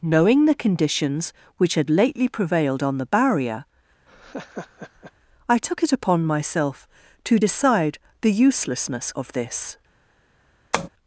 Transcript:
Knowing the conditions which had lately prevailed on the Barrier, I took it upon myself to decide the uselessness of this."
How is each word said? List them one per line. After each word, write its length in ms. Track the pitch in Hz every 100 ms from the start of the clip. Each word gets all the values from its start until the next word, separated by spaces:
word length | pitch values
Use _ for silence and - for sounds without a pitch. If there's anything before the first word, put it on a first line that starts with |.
Knowing 420 | 165 160 180 269
the 100 | 302
conditions 760 | 285 226 175 151 - 143 143 - _ _ _
which 180 | 175
had 120 | 170 147
lately 400 | 160 233 - 247
prevailed 540 | - 170 175 143 131
on 160 | 139 135
the 80 |
Barrier, 600 | 127 214 269 180 123 113 - _ _ _ _ - - 254 - - - _ - _ - _ _ _ -
I 100 | 240
took 240 | - 349
it 80 | 330
upon 340 | 262 - 170
myself 640 | 160 151 147 175 143 - _ _ _ _
to 160 | - 226
decide 600 | 208 - 277 214 156 - _ _
the 120 | 220
uselessness 760 | 202 269 - - 123 - 120 -
of 200 | - 127
this." 460 | 127 117 - - - _ _ _ _ _ _ _ _ _ - - _